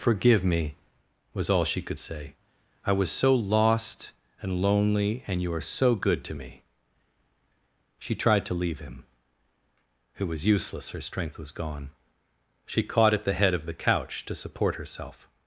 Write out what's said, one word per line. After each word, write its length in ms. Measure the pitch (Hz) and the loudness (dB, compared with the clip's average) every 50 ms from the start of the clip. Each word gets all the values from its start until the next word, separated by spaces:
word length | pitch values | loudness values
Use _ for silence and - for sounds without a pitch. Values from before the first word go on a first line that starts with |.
"Forgive 420 | - 123 110 92 - 123 117 95 90 | 2 2 0 4 6 4 4 6 4
me!" 340 | 92 85 85 80 73 - _ _ _ _ _ _ _ _ _ _ _ | 2 0 0 -2 -4 -8 _ _ _ _ _ _ _ _ _ _ _
was 160 | _ 101 87 | _ -6 0
all 160 | - 98 90 85 | 2 2 2 2
she 200 | - - 95 - | 0 -2 -6 -6
could 160 | - 80 - | -6 -8 -8
say. 360 | - - 80 76 73 69 - _ _ _ _ _ _ _ _ _ _ | -8 -8 -8 -10 -10 -12 -16 _ _ _ _ _ _ _ _ _ _
"I 80 | 104 98 | 0 0
was 180 | 98 95 - | 2 0 0
so 240 | - - - 135 135 | 0 2 4 4 4
lost 760 | 123 107 95 107 110 110 113 113 113 - - - - - - _ _ _ _ _ _ | 2 2 2 2 4 4 4 2 2 -2 -8 -10 -10 -14 -18 _ _ _ _ _ _
and 220 | - 95 92 90 | -4 -2 0 2
lonely 600 | 92 101 101 104 104 104 104 104 101 101 113 127 - - | 2 4 4 4 4 2 2 2 0 -2 -2 -4 -4 -4
and 140 | 92 90 | -4 -2
you 100 | 90 87 | -2 -2
are 80 | 82 82 | -2 -4
so 340 | - - - - 131 127 120 | -4 -4 -2 0 2 2 2
good 300 | 95 - 101 87 73 - | 2 2 0 0 0 -2
to 100 | - | -8
me!" 300 | 80 76 - 69 - - _ _ _ _ _ _ _ _ _ _ _ _ _ _ _ _ _ _ _ _ _ _ _ _ _ _ _ _ | -8 -8 -10 -12 -16 -20 _ _ _ _ _ _ _ _ _ _ _ _ _ _ _ _ _ _ _ _ _ _ _ _ _ _ _ _
She 160 | - - 113 | -4 -4 -4
tried 320 | - - 113 110 104 92 | 2 4 4 4 4 2
to 80 | - 92 | 0 -2
leave 240 | 87 90 85 78 - | 0 0 -2 -2 -6
him. 280 | 76 69 62 62 - _ _ _ _ _ _ _ _ _ _ _ _ _ _ _ _ _ _ _ _ _ _ | -10 -12 -12 -14 -16 _ _ _ _ _ _ _ _ _ _ _ _ _ _ _ _ _ _ _ _ _ _
It 140 | - 98 85 | -6 -4 -4
was 160 | 82 73 76 | -4 0 2
useless 440 | 104 104 92 - - - 73 - - | 2 2 2 2 -4 -8 -8 -8 -8
her 100 | - 85 | -8 -8
strength 360 | 76 - - 95 85 78 - | -8 -6 -6 -6 -6 -6 -6
was 140 | - 78 - | -10 -12 -10
gone; 400 | - - 82 78 76 73 71 71 - _ _ _ _ _ _ _ _ _ _ _ _ _ _ | -8 -6 -6 -6 -6 -8 -10 -12 -14 _ _ _ _ _ _ _ _ _ _ _ _ _ _
she 200 | - - 117 107 | -2 -2 -2 -2
caught 300 | - - 120 113 107 107 | 2 4 6 6 6 4
at 100 | 101 - | 2 0
the 100 | 98 92 | -2 2
head 200 | 80 101 95 90 | 4 2 2 2
of 120 | 82 76 | 0 -4
the 80 | 82 80 | -6 -10
couch 500 | - - 117 104 80 65 - - - - | -2 0 2 2 2 0 -6 -10 -12 -8
to 100 | - 90 | -8 -8
support 400 | - - - - - 107 92 - | -8 -8 -10 -4 0 0 0 0
herself. 520 | - - - - - 71 67 - - - _ _ _ _ | -2 -8 -10 -8 -8 -10 -10 -12 -18 -20 _ _ _ _